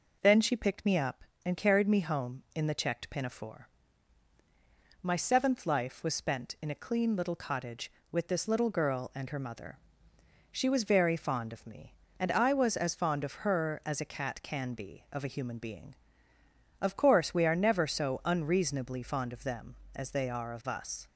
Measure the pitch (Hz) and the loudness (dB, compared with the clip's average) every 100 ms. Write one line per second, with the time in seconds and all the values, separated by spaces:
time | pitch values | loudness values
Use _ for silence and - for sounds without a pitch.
0 | _ _ 202 214 214 233 202 - 208 180 | _ _ 6 8 6 2 0 0 2 2
1 | 131 - - _ 180 175 208 196 202 208 | 0 -4 -20 _ -4 2 4 6 6 2
2 | 160 147 123 127 _ - 156 147 143 120 | 2 -2 -2 -8 _ -2 -2 0 -2 -4
3 | - 147 127 - 110 - - _ _ _ | -6 -6 -6 -6 -12 -12 -20 _ _ _
4 | _ _ _ _ _ _ _ _ _ _ | _ _ _ _ _ _ _ _ _ _
5 | 180 175 - 254 269 254 170 143 127 - | -2 0 4 4 4 0 2 0 0 -4
6 | 160 - - 131 - - 151 147 - 233 | -4 -2 -2 -2 -6 -8 -6 -6 -4 0
7 | 233 202 175 170 - 135 123 117 - _ | 2 0 -2 -4 -4 -4 -4 -10 -12 _
8 | _ 170 - 175 214 220 233 180 147 131 | _ -4 0 -2 0 0 0 2 0 0
9 | 127 135 131 143 131 113 - - _ _ | -4 -8 -6 -6 -6 -8 -12 -16 _ _
10 | - _ _ _ _ - 262 262 208 202 | -20 _ _ _ _ -2 2 2 4 4
11 | 170 165 - 127 113 113 - - - - | 4 0 -2 -2 -4 -10 -14 -16 -18 -20
12 | _ - 185 - 254 277 240 - 170 - | _ -6 0 2 2 4 2 2 -2 0
13 | 165 147 139 - 208 180 160 156 - 147 | 0 0 -4 -4 0 0 0 -4 -4 -4
14 | 147 - 135 - - 143 127 117 95 - | -6 -6 -6 -6 -8 -6 -6 -6 -10 -14
15 | _ 143 135 - 123 117 113 92 - - | _ -8 -6 -6 -6 -6 -8 -10 -14 -20
16 | _ _ _ _ _ _ _ _ 190 - | _ _ _ _ _ _ _ _ -4 4
17 | 285 208 - 175 165 170 208 190 151 - | 6 6 4 2 2 4 2 2 0 0
18 | 143 131 - 175 151 185 160 139 127 127 | -2 -2 0 0 2 2 2 -2 -4 -8
19 | 120 139 123 120 135 117 123 117 - - | -4 -4 -4 -6 -6 -6 -10 -18 -14 -8
20 | 131 143 127 120 117 117 131 107 - - | -4 -2 -2 -4 -6 -6 -6 -6 -6 -12
21 | - | -12